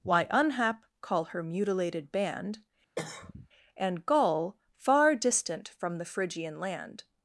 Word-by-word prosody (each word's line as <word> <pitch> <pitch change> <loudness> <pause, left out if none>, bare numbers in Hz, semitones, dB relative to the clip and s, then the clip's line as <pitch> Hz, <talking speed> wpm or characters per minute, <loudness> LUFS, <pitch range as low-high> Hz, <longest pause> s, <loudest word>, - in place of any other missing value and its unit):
Why 170 -2 +4
Unhap 245 -5 +2 0.2
call 170 -4 -1
her 170 0 -7
mutilated 175 -3 -2
band, 200 +2 -3 1.2
And 180 -3 -3
Gaul 195 - +3 0.2
far 295 +3 +6
distant 245 - +1
from 175 -2 -6
the 170 - -7
Phrygian 165 -5 -5
land 185 -3 -7
185 Hz, 115 wpm, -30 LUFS, 170-225 Hz, 1.2 s, far